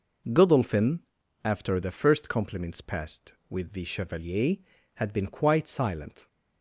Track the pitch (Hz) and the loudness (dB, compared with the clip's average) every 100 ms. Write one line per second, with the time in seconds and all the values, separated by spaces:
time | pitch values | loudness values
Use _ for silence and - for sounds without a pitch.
0 | _ _ - 120 185 143 113 107 113 170 | _ _ 0 4 6 6 4 2 2 0
1 | _ _ _ _ 107 104 - 92 90 - | _ _ _ _ -4 -4 0 -2 -2 0
2 | 147 147 - 117 104 95 85 - - 92 | 4 4 0 -4 -2 -6 -8 -8 -8 -8
3 | 78 - - _ _ 92 87 95 87 - | -6 -12 -16 _ _ -6 -6 -8 -8 -6
4 | 92 82 82 95 131 190 _ _ _ - | -6 -8 -4 -2 0 -2 _ _ _ -8
5 | 107 104 98 - 151 156 - - 104 82 | -4 -2 -4 0 2 2 0 -2 -2 -4
6 | 71 - - _ _ _ | -10 -16 -20 _ _ _